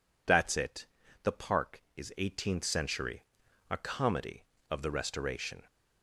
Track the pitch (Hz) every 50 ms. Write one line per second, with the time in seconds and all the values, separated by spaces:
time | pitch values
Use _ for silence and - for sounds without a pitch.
0 | _ _ _ _ _ - 90 85 - - - 78 67 - _ - - _ _ _
1 | _ - - - - 104 - - - - 104 82 67 - - - _ _ _ -
2 | 71 - - - 95 98 - - - 104 92 87 - - - 87 76 69 - -
3 | 67 62 58 - _ _ _ _ _ _ _ _ _ _ 92 - - - - -
4 | 135 120 92 67 - - - - - _ _ _ _ _ 80 71 76 78 73 69
5 | 60 - - 76 69 67 64 64 - - - 50 50 - _ _ _ _ _ _